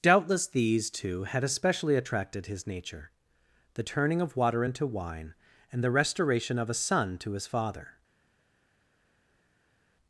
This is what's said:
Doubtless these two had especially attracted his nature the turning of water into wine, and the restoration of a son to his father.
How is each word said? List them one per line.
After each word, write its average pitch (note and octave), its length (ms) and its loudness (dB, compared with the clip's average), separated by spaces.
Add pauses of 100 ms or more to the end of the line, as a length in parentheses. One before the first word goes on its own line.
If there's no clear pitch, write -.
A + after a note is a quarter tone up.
Doubtless F3+ 460 4
these A2+ 420 2
two F#2 360 -4
had B2+ 180 -2
especially D3+ 520 0
attracted G#2 520 -4
his G2 180 -8
nature F2 460 -10 (640)
the A#2 80 -4
turning D3+ 400 0
of D#3+ 160 -2
water A#2+ 280 2
into B2+ 220 -2
wine, E2+ 480 -6 (400)
and B2 100 -2
the B2 80 2
restoration C3 680 2
of A#2 120 -2
a A#2+ 40 -2
son A2 440 0
to G#2+ 140 -6
his G2+ 160 -6
father. A2 500 -6 (2000)